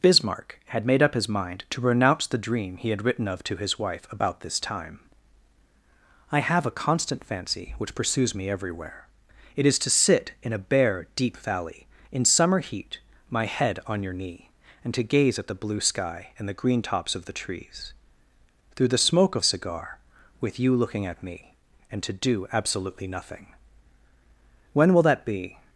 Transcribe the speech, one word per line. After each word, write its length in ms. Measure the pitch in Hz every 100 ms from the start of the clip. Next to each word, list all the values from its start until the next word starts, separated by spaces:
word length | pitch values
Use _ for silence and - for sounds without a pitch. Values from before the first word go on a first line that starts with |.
Bismarck 580 | 180 180 110 - - - -
had 180 | 117
made 180 | 113 135
up 100 | 147
his 160 | 120 101
mind 360 | 104 90 90 -
to 120 | -
renounce 440 | 123 120 131 151
the 140 | - 123
dream 380 | 110 120 95 92
he 120 | 113
had 160 | 101
written 220 | 113 - 104
of 160 | 92
to 140 | - 95
his 200 | 101 -
wife 300 | 101 85 -
about 300 | 104 98 -
this 180 | 82 -
time," 400 | - 98 82 - _ _ _ _ _ _ _ _ _ _ _ _ _
I 80 | 147
have 260 | - 175
a 60 | 131
constant 520 | - - 165 - 131
fancy 520 | - 98 87 101 - -
which 160 | 107
pursues 400 | - 113 - 123
me 160 | 101 95
everywhere: 600 | 98 95 82 78 - - _ _ - -
it 80 | -
is 140 | 143 127
to 140 | 135
sit 400 | - - 175 - -
in 120 | 120
a 120 | 110
bare, 400 | 95 135 123 92 82
deep 220 | - 123 -
valley, 500 | - 92 85 - - _ -
in 140 | 135
summer 360 | 123 - 170 185
heat, 380 | - 101 - - _ _ _
my 160 | 113
head 340 | 110 - 131 92
on 160 | - 104
your 120 | 98
knee, 360 | 92 92 85 - _ - _
and 80 | 123
to 80 | 113
gaze 340 | 113 143 139 110
at 80 |
the 80 | -
blue 260 | 98 107 104
sky 520 | - - 90 85 92 -
and 100 | 101
the 100 | 95
green 220 | 127 123
tops 320 | - 92 -
of 120 | 92
the 80 | -
trees 600 | - - 87 - - - - _ _ _ _ _ _ _
through 140 | - 127
the 100 | 123
smoke 380 | - 170 190
of 100 | 113
cigar, 580 | - 90 92 82 - - _ - - _
with 180 | 110 -
you 160 | 127
looking 320 | 127 117 107
at 180 | 95 85
me, 320 | 92 87 - _ _ _ _
and 100 | 104
to 100 | -
do 340 | 95 131 110 92
absolutely 540 | 113 104 104 95 - 95
nothing. 400 | 92 - - - - _ - _ _ _ _ _ _ _ _ _
When 240 | 143 170
will 80 | 175
that 240 | 160 127 -
be 320 | 101 92 - _